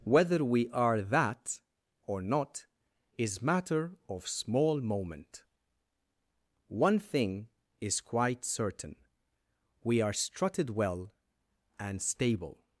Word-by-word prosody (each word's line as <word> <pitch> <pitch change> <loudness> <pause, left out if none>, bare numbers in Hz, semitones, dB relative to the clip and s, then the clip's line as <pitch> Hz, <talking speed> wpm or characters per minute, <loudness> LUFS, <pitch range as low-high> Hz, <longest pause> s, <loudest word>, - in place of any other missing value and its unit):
Whether 165 +7 +6
we 120 -2 +3
are 120 -2 +3
that, 100 -1 +1 0.5
or 100 -2 -4
not, 145 +7 -1 0.5
is 105 -5 -1
matter 165 +1 +1 0.2
of 95 -2 -8
small 145 +6 +2
moment; 95 - -6 1.2
one 205 +3 +4
thing 115 - -2 0.3
is 100 -3 0
quite 120 +1 0
certain, - - -3 0.9
we 115 0 +3
are 105 -1 +1
strutted 185 - -1
well 100 -2 -2 0.7
and 100 -2 -6
stable. 110 +4 -1
115 Hz, 105 wpm, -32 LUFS, 100-145 Hz, 1.2 s, Whether